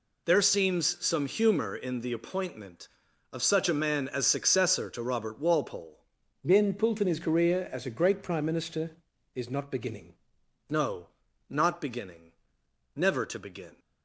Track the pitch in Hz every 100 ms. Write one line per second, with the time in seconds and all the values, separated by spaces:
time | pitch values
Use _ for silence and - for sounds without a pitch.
0 | _ _ - 190 190 208 190 180 151 -
1 | - 160 139 - 226 175 107 101 127 127
2 | 123 117 - 185 185 123 98 87 - _
3 | _ _ _ 127 - 202 - 151 151 147
4 | 135 139 131 139 - 185 180 - 104 -
5 | 120 120 110 110 156 165 123 98 82 76
6 | _ _ _ _ 135 196 208 202 226 220
7 | 190 156 160 165 170 180 185 127 123 110
8 | 180 202 - 165 156 165 160 160 160 -
9 | _ _ _ 131 117 143 139 127 113 104
10 | - - _ _ _ _ _ 156 127 95
11 | 87 _ _ _ _ 143 170 175 139 117
12 | 95 85 82 _ _ _ _ _ _ 139
13 | 185 143 107 110 98 92 85 - _ _